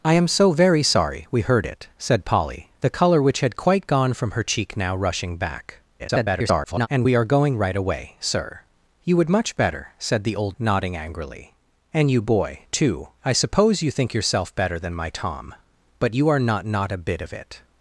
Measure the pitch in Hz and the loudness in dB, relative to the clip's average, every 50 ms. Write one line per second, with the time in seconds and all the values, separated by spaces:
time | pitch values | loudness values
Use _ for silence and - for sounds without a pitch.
0 | - 160 160 175 175 165 - - 202 190 156 147 180 185 170 151 139 - - 104 | 4 4 4 4 4 2 4 4 4 4 6 4 4 4 4 4 2 2 2 2
1 | 82 73 69 - - - - 120 - - 127 110 90 - - _ - - _ _ | 2 0 -4 -8 -10 -2 -2 -2 2 2 2 2 2 -2 -8 _ -18 -20 _ _
2 | - - 131 101 - - 117 98 80 71 60 - - _ _ _ - 131 - - | 0 0 0 0 2 0 0 0 0 -2 -8 -12 -16 _ _ _ -4 -4 0 2
3 | 180 175 175 151 135 139 127 - 143 123 - - - 180 190 196 - - 151 135 | 2 4 4 4 4 2 2 2 -2 -2 -2 0 2 2 2 2 0 0 0 2
4 | 131 127 120 - 123 104 - - - - - - 98 - - 104 95 90 95 95 | 2 0 -2 -2 -4 -4 -4 -4 -4 -2 -2 -4 -4 -4 -4 -4 -4 -2 -2 0
5 | 98 90 85 - - 90 87 85 98 85 71 60 - - - - _ _ _ _ | -2 -2 -2 -4 -6 -6 -6 -4 -6 -6 -6 -10 -14 -18 -20 -20 _ _ _ _
6 | - 98 - 127 110 104 92 - 120 - 92 78 73 - 95 110 117 - 143 131 | -6 -2 0 0 0 0 0 0 2 2 2 0 0 -2 -2 -2 -2 0 0 2
7 | 117 127 123 117 117 104 139 143 143 147 131 107 101 92 92 98 95 95 92 90 | 4 4 4 4 4 4 4 4 4 2 2 0 0 0 0 0 0 0 -2 -2
8 | 90 - - _ - - - 101 - - - - _ _ _ _ _ _ _ _ | -6 -14 -14 _ -6 -4 -4 -4 -4 -6 -12 -18 _ _ _ _ _ _ _ _
9 | _ 175 180 170 170 156 185 220 226 - - - 117 92 - - - - _ _ | _ 0 2 2 2 2 2 0 0 -2 -2 0 0 0 0 -6 -14 -16 _ _
10 | - - 131 107 98 113 101 101 107 98 92 - 117 110 98 95 92 92 90 82 | -4 -2 -2 -2 -2 -2 -2 -2 -4 -4 -4 -4 -2 0 0 0 0 -4 -6 -8
11 | 78 82 80 82 78 69 - - - _ _ _ _ _ _ _ _ _ - 156 | -8 -10 -10 -10 -10 -12 -12 -18 -20 _ _ _ _ _ _ _ _ _ 0 2
12 | 147 139 131 120 107 117 113 101 82 67 67 - - _ - - 160 127 85 - | 2 4 2 2 2 2 2 2 0 -2 -6 -14 -12 _ -2 0 0 0 0 -2
13 | 82 - _ _ _ 135 120 - - - - - 208 226 214 160 165 139 - - | -8 -16 _ _ _ -2 0 0 -2 0 2 4 4 4 2 0 -2 -2 0 0
14 | 131 110 - 110 101 - - 101 90 - _ - 95 90 87 82 90 87 87 82 | -2 0 -2 -2 -2 0 -2 -2 -2 -4 _ -2 -2 -2 -2 -4 -6 -6 -6 -6
15 | 82 82 - - - 92 76 65 58 - - - _ _ _ _ _ _ _ _ | -6 -8 -8 -6 -8 -8 -8 -8 -14 -16 -18 -20 _ _ _ _ _ _ _ _
16 | 123 117 107 127 147 160 147 139 123 117 110 98 90 107 107 101 98 95 101 90 | -4 -2 0 2 2 2 2 2 2 0 0 -2 -2 -2 -2 -2 -2 -2 -4 -6
17 | 82 - 87 78 80 - - 104 95 _ - - _ _ _ _ | -4 -4 -4 -4 -6 -10 -12 -14 -14 _ -20 -20 _ _ _ _